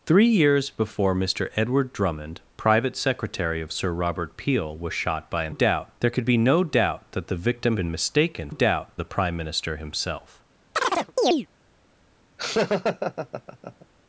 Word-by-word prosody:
Three 195 +8 +7
years 145 - +4
before, 105 -3 0
Mister 95 0 -1
Edward 130 +4 +1
Drummond, 80 -5 -3 0.2
private 110 +4 +3
secretary 95 - -2
of 80 0 -9
Sir 90 +2 -2
Robert 85 -1 -3
Peel, 110 - -1
was 85 +1 -6
shot - - -2
by 85 -1 -1
an 80 -1 -6
doubt. - - 0
There 120 - +3
could 125 0 -3
be 125 -1 +5
no 135 +10 +5
doubt 160 - 0
that - - -5
the 95 - -2
victim 120 +3 0
been 85 -4 -2
mistaken 85 - 0
doubt - - 0
the - - -5
Prime 90 -3 -2
Minister 80 -1 -3
himself. 75 0 -6
100 Hz, 135 wpm, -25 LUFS, 85-125 Hz, 0.2 s, Three